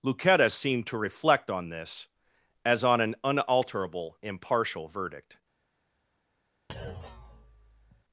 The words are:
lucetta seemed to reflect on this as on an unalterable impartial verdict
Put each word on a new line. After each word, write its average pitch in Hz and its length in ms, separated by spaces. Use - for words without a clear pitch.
lucetta 135 460
seemed 127 380
to 120 100
reflect 113 540
on 90 180
this 82 380
as 120 180
on 120 180
an 110 220
unalterable 107 1000
impartial 101 640
verdict 80 520